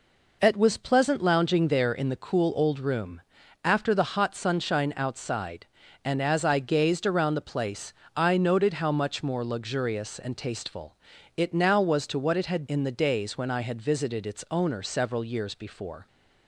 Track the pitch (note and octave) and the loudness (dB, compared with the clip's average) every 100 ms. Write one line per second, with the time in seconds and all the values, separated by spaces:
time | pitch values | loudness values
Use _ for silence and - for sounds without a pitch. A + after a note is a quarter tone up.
0 | _ _ _ _ G#3+ G#3+ A3 - - B3+ | _ _ _ _ 4 6 2 2 2 4
1 | C4 C#4+ F3+ E3+ E3+ F3 E3 C#3 B2 A#2 | 4 2 4 4 4 4 4 4 2 0
2 | C3+ B2+ - F#3 E3+ - D#3 C#3 C3+ B2 | -2 -2 0 2 2 2 0 0 -2 -2
3 | F#2 F2 _ _ - _ E3 G#3+ - G3 | -4 -12 _ _ -20 _ 0 2 2 2
4 | F3 G3+ G3+ - F#3 F3 - D#3 C#3+ D3 | 2 0 -2 0 0 0 0 0 0 -2
5 | C3+ - - A#2+ F2+ E2+ - _ - - | -6 -6 -6 -4 -4 -10 -18 _ -20 -10
6 | - C3+ C#3 D#3 D#3+ C#3+ B2 D#3 D#3 F3 | -4 -2 0 2 2 0 2 2 2 2
7 | G#3 F3+ D#3 D3+ - C3+ A2 G2+ - _ | 0 0 0 -2 -4 -4 -4 -6 -14 _
8 | - - E3+ F#3 F3 F#3 G3+ D3+ D#3+ D3 | -10 0 2 4 4 4 2 0 0 0
9 | C#3+ - C#3+ B2 A#2+ A#2 A2+ C3+ B2 G#2+ | 0 -4 -4 -4 -4 -6 -4 -4 -2 -4
10 | G#2+ - - B2 C3 A2+ - F#2 D2+ _ | -6 -10 -10 -6 -6 -6 -10 -12 -14 _
11 | - - - - E3+ E3+ F3+ G#3 F#3 D3 | -20 -20 -14 -4 -2 2 4 4 4 0
12 | - C#3+ C#3+ F3 F3 F3 C#3 C#3+ C3+ B2 | 0 -2 0 0 -2 -4 -2 -2 -2 0
13 | D3+ A#2 G2+ - B2+ B2 A#2+ A2+ A#2 D3 | 0 0 -4 -6 -4 -4 -4 -4 -2 -2
14 | C3 A#2 G#2 - - E3 F3+ G#2+ - - | -2 -4 -6 -10 -6 -2 -2 -2 -4 -4
15 | B2 A#2+ A#2 A#2 G2+ - G#2+ - F#2+ D#2 | -2 -2 -4 -4 -6 -8 -14 -10 -12 -12
16 | - _ _ _ | -18 _ _ _